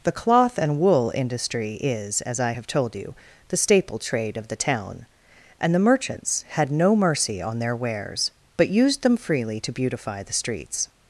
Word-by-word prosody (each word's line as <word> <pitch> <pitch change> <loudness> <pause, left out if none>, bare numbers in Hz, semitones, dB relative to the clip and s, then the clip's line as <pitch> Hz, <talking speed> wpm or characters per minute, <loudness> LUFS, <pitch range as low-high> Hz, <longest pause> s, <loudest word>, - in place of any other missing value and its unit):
The 170 - +1
cloth 245 +5 +4
and 150 -2 0
wool 170 -11 +4
industry 120 -4 -3
is, 110 -7 -2
as 125 -1 -5
I 120 -2 0
have 115 -1 -10
told 125 -8 -1
you, 100 - -11 0.3
the 185 - -3
staple 185 - +4
trade 110 -1 -4
of 110 0 -10
the - - -7
town, - - -3 0.5
and 170 - +1
the 175 - +4
merchants 255 +6 +2
had 150 -3 0
no 175 +8 +4
mercy 150 - +2
on 110 +1 -5
their 120 +1 -2
wares, 115 -4 -3 0.3
but 170 - +5
used 270 +7 +3
them 250 -2 +5
freely 120 - -3
to 135 - -5
beautify 120 -5 -5
the - - -14
streets. - - -2
130 Hz, 185 wpm, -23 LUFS, 115-180 Hz, 0.5 s, but